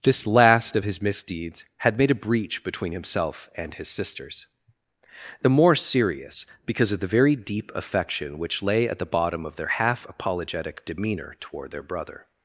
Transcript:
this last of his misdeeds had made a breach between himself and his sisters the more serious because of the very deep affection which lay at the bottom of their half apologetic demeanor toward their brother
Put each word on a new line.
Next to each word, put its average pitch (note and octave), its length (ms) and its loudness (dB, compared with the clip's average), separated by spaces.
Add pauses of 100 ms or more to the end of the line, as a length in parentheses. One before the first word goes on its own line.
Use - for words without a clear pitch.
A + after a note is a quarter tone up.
this - 220 4
last A2+ 500 6
of G2+ 100 0
his G2 180 -4
misdeeds E2+ 640 -4 (120)
had A2+ 200 2
made C3+ 120 4
a C3+ 40 -4
breach G#2 500 -2
between F2+ 300 -6
himself - 640 -4
and D#2+ 180 -8
his - 160 -8
sisters - 560 -8 (960)
the C3 80 4
more D3+ 260 8
serious E2+ 720 -2 (200)
because A2 260 2
of F#2+ 80 -2
the F#2+ 60 -2
very C3 300 4
deep G#2 400 -8
affection D#2 640 -4
which E2 240 -4
lay A2 260 2
at - 100 -4
the F2 80 -4
bottom E2+ 380 0
of D#2 120 -10
their D#2 120 -6
half A#2+ 420 -2
apologetic E2+ 800 -6
demeanor F#2 540 -6
toward C#2 320 -12
their C#2+ 120 -10
brother - 440 -10 (180)